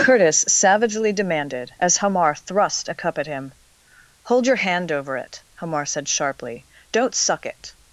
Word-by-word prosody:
Curtis 245 -12 +5
savagely 215 +2 +4
demanded, 145 -11 -4
as 180 -1 +4
Hamar 180 -7 +1
thrust 185 +2 -2
a 170 - -7
cup 170 -3 -5
at 145 - -4
him. 135 -2 -10 0.7
"Hold 250 +1 +1
your 265 - +4
hand 180 -5 -1
over 140 -2 -5
it!" - - -12
Hamar 155 -4 -6
said 145 0 -5
sharply. 135 -5 -3 0.3
"Don't - - +1
suck - - +1
it! - - -12
170 Hz, 160 wpm, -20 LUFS, 145-200 Hz, 0.7 s, Curtis